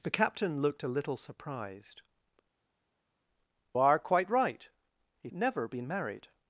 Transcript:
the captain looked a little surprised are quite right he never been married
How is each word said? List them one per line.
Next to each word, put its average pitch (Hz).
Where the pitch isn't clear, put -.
the 160
captain 170
looked 147
a -
little 143
surprised 107
are 139
quite 185
right 226
he 123
never 135
been 123
married 139